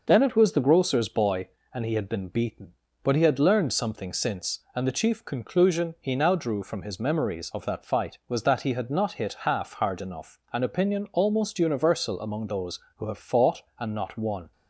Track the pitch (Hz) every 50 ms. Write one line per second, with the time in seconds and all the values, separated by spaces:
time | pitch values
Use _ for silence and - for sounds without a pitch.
0 | _ - 170 220 269 254 - 220 220 185 - 151 123 131 147 - 175 - - 120
1 | 113 98 _ 113 107 101 95 92 92 _ _ _ _ _ - 127 117 113 110 107
2 | 104 98 117 101 95 90 _ 117 117 110 _ _ 101 90 _ _ _ _ _ _
3 | _ - 139 151 165 156 135 135 143 175 214 214 175 123 - - 127 110 107 -
4 | 98 92 87 - - 120 101 92 - - - - _ _ _ 131 131 127 - -
5 | - 226 226 - _ - 151 123 113 - - 180 175 190 160 165 175 165 165 _
6 | _ 139 127 131 147 170 190 165 - 123 107 101 95 - - 98 80 104 95 -
7 | 110 135 165 160 131 107 85 85 85 - - 104 - - 95 - _ - 135 120
8 | 101 85 - _ _ _ 123 117 - 143 131 - - 139 120 123 120 117 139 175
9 | 208 190 - - 110 101 - - - 151 139 110 92 - - - 117 101 92 85
10 | 98 92 87 80 - - - _ _ _ - 120 127 123 - 175 190 202 202 202
11 | 208 - - - 196 208 208 220 214 - - - 170 160 151 123 151 165 170 -
12 | - - 98 - 110 107 104 110 113 101 104 95 92 87 - - _ _ _ _
13 | 110 104 104 - - - - 120 123 151 165 - _ _ _ - 120 110 107 107
14 | 98 - - 113 110 110 104 92 85 - _ _ _